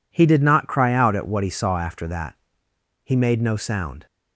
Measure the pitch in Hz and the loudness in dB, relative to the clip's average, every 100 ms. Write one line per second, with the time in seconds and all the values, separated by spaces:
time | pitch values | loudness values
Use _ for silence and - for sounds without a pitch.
0 | _ - 165 156 147 147 - - 123 123 | _ 2 4 4 4 2 0 0 0 2
1 | 120 98 76 104 98 - 104 87 85 - | 2 0 -4 -2 -2 -2 -2 -2 -4 -8
2 | 82 85 73 _ _ _ _ _ _ _ | -8 -8 -10 _ _ _ _ _ _ _
3 | - 131 123 117 117 107 - 104 80 65 | -2 0 2 0 0 -2 -4 -6 -6 -10
4 | - _ _ | -20 _ _